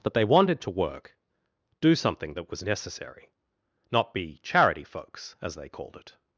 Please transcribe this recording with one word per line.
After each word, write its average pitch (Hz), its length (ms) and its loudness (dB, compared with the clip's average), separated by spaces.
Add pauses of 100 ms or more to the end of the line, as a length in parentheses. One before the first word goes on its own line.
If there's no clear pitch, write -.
That - 100 -2
they 113 120 4
wanted 165 360 4
to - 80 -6
work, 82 460 -4 (640)
do 160 160 6
something 80 380 -4
that 85 160 -8
was 82 140 -8
necessary - 680 -8 (600)
not 117 220 0
be 82 300 -6
charity 110 400 2
folks, - 580 -16
as 82 140 -6
they 73 140 -14
called - 280 -14
it." - 180 -20 (240)